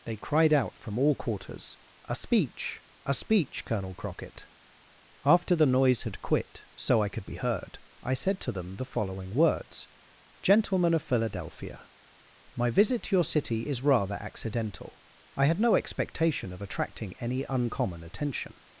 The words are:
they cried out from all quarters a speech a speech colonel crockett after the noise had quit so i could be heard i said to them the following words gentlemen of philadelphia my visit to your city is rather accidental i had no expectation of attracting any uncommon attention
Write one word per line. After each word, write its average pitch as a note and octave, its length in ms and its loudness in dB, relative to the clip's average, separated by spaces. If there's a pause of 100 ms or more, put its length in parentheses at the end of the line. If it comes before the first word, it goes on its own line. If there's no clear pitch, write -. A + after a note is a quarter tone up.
they A2+ 140 -6
cried D3+ 360 2
out B2+ 240 0
from G#2+ 200 -6
all C#3 160 4
quarters - 640 -4 (280)
a A#2+ 100 -2
speech - 680 0 (240)
a C#3 80 0
speech - 520 0
colonel F#2+ 280 -4
crockett - 540 -10 (760)
after E3+ 320 4
the D3+ 120 4
noise C3 360 4
had - 200 -6
quit - 420 -2 (100)
so A2+ 280 2
i G#2 60 -2
could G2 160 -8
be - 100 -8
heard - 420 -4 (240)
i B2+ 140 -2
said F#3+ 260 2
to - 100 -2
them F#2+ 260 -6
the B2+ 140 -8
following F#2+ 440 -4
words B2+ 520 2 (540)
gentlemen F#3 540 2
of D#3 80 0
philadelphia G#2 880 -4 (680)
my A#2+ 160 0
visit G#3 320 2
to - 120 0
your F3+ 80 4
city A#2 440 2
is B2+ 160 -2
rather G#2 320 2
accidental - 880 -4 (340)
i C#3 80 4
had E3 140 2
no A3 160 4
expectation - 760 0
of F#2 120 -8
attracting G#2+ 540 -6
any B2+ 260 -2
uncommon A#2+ 600 -2
attention - 520 -6 (240)